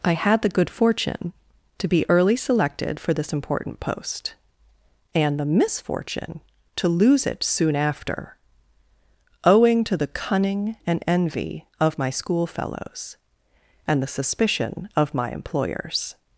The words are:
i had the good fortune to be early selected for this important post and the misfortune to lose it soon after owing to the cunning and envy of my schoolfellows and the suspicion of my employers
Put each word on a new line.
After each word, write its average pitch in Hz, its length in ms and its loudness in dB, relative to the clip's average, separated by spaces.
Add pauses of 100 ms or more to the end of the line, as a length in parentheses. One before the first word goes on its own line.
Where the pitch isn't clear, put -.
i 175 100 2
had 208 280 2
the 208 80 2
good 180 200 2
fortune - 640 0 (440)
to - 100 -4
be 160 220 2
early 180 260 4
selected 185 640 0
for - 140 -2
this 151 200 -2
important - 460 -4
post - 560 -8 (800)
and 147 260 2
the 147 60 -2
misfortune - 960 -2 (360)
to - 100 0
lose 214 400 4
it - 160 -4
soon 156 320 0
after - 600 -4 (1040)
owing 233 400 6
to 208 140 0
the 143 100 -2
cunning 196 680 -2 (120)
and 170 200 0
envy 165 600 -2 (120)
of 160 200 2
my 135 140 -2
schoolfellows - 1040 -6 (680)
and 143 160 2
the 131 40 -4
suspicion 151 880 -4
of 151 200 0
my 120 160 -4
employers - 840 -6 (240)